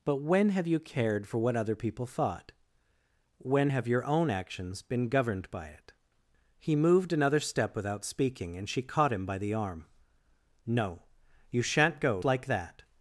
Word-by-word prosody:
But 145 -1 +1
when 185 +9 +4
have 190 -3 0
you 165 -1 +2
cared 110 -9 -2
for 115 - -4
what 120 +2 +1
other 110 -1 -1
people 115 +3 -5
thought? 125 - -4 0.9
When 140 +2 +2
have 130 -4 0
your 120 +1 +1
own 155 +2 +2
actions 95 0 -6
been 120 +5 -2
governed 115 -8 0
by - - -9
it?" - - -21 0.7
He 155 - 0
moved 175 +4 +5
another 150 -1 +4
step 150 0 -1
without 100 -1 -5
speaking, 120 -10 -3
and 100 +2 -9
she 130 - -1
caught 145 +2 +2
him 95 -3 -4
by 95 0 -4
the 105 +1 -3
arm. 95 -8 -5 0.8
"No! 110 -7 -2 0.5
you 120 - +1
sha'n't 150 +5 +4
go 125 -11 +1
like 130 0 +1
that! 105 -11 -4
125 Hz, 175 wpm, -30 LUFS, 105-145 Hz, 0.9 s, moved